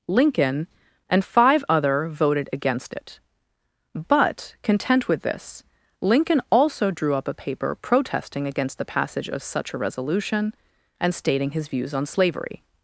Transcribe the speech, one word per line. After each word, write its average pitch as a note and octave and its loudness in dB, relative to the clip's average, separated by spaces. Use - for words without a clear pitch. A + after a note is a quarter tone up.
Lincoln E3+ 2
and F#3 2
five C4 4
other D3 2
voted D3 0
against C3 -2
it; - -14
but, - 0
content B3 2
with D#3 0
this, - -8
Lincoln C4+ 2
also A#3+ 2
drew D3+ -2
up C3+ -2
a C#3 -4
paper C#3 -6
protesting - -2
against C#3 -4
the C#3 -6
passage C#3 -4
of - -6
such - -6
a C#3 -8
resolution F3 -4
and F3 0
stating C#3 -2
his D3+ -6
views C3+ -4
on C#3 -2
slavery. C#3+ -2